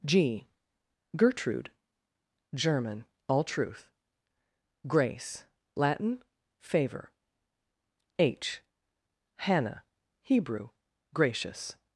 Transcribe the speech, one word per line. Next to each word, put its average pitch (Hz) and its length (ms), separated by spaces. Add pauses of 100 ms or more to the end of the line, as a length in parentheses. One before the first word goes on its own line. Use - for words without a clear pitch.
G 143 440 (680)
Gertrude, 143 540 (840)
German, 123 500 (220)
all 135 160
truth. - 460 (1000)
Grace, 131 580 (300)
Latin, 208 480 (360)
favor. - 520 (1080)
H - 420 (760)
Hannah, 156 460 (400)
Hebrew, 120 460 (440)
gracious. 127 640 (180)